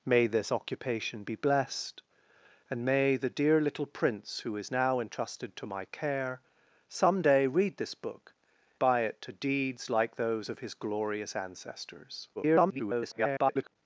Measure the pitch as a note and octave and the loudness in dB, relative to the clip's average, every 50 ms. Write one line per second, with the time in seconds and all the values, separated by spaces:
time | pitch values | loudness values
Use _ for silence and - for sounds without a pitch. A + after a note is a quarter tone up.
0 | _ C3+ B2+ A#2+ A#2+ A2 G#2+ A2 G#2 - C3 G#2+ - - C3 - - C3 A#2 A2+ | _ 4 4 4 4 4 2 0 0 0 -2 -4 -2 -6 -10 -6 -4 -4 -4 -4
1 | - - - G#2+ G2+ - A2+ - - C#3+ C#3 C#3 B2+ - - - - - - - | -6 -8 -8 -8 -8 -8 -8 -2 0 0 2 2 0 -2 -6 -10 -10 -12 -14 -18
2 | _ _ _ _ _ _ _ _ _ - - _ _ _ C3 A#2+ A#2+ C3 C3+ C#3 | _ _ _ _ _ _ _ _ _ -20 -20 _ _ _ -6 -2 0 2 2 4
3 | C3+ C#3 C3+ B2+ C3+ B2 - - C#3+ D3+ D#3 D#3 D3+ C#3+ - - C#3+ C#3 _ - | 4 4 2 2 0 -4 0 2 4 4 4 4 4 0 -2 -4 -8 -8 _ 0
4 | E3+ C#3 A2 G2+ - - - - - A#2+ G#2+ G#2 G2 - B2+ B2+ C3 C3 C3 B2+ | 0 0 0 -2 -10 -12 -12 -8 -6 -4 -6 -6 -6 -4 0 0 2 2 2 0
5 | A2+ G#2 - - A#2 - - - B2+ A2 _ - - G#2+ G2 F#2+ F#2+ _ - - | -2 -4 -4 -6 -6 -6 -6 -12 -12 -12 _ -12 -10 -8 -8 -8 -10 _ -10 -6
6 | D#3+ D3 C#3 C3+ C3 B2+ B2+ B2+ _ _ _ _ _ _ _ _ _ _ - - | -4 -4 -2 -2 -4 -6 -8 -10 _ _ _ _ _ _ _ _ _ _ -2 2
7 | G3 F3 F#3+ F#3+ E3 D3 C#3 C3+ C#3 C3 C3 F3 G3+ G3 C3+ - A2 - - _ | 4 4 4 6 6 6 8 8 6 4 4 2 2 2 -2 -6 -8 -8 -8 _
8 | - A2 - - _ - _ _ _ _ _ _ _ _ _ _ C3+ B2+ B2 A#2+ | -8 -10 -10 -10 _ -20 _ _ _ _ _ _ _ _ _ _ 4 4 4 4
9 | A#2 G#2+ - _ - - G#2 _ - C3+ C#3 C#3 C3+ C3 B2+ A#2+ - - A#2+ A2 | 2 0 -2 _ -14 -16 -10 _ -2 -2 0 0 -2 -2 -4 -8 -4 0 2 2
10 | A2+ A#2 - - A#2+ A2+ A2+ A2 G#2 A#2+ A2 - B2+ G#2+ - _ - A2 G#2 G#2+ | 2 2 0 -2 -2 0 0 -2 -4 -6 -8 -8 -8 -12 -10 _ -6 -4 -2 -2
11 | G#2+ G#2+ G#2 G#2 G#2 G2 - G#2+ F#2+ F#2 F#2 - - - - - - - - - | -2 -2 -4 -4 -6 -6 -6 -6 -6 -6 -10 -14 -14 -14 -12 -12 -14 -14 -16 -20
12 | - _ - - - _ _ - - D3+ D#3+ F3 E3+ F#3+ C3 C#3 A#2 G2+ A#2+ A#2+ | -16 _ -16 -16 -16 _ _ -2 2 4 6 6 4 4 0 -4 -4 -2 -2 -4
13 | A#2 - - - - C#3 C#3 C3+ C3+ C3+ - C3+ - - _ _ _ | -4 -6 -4 -2 -2 -2 0 0 0 0 0 -2 -4 -4 _ _ _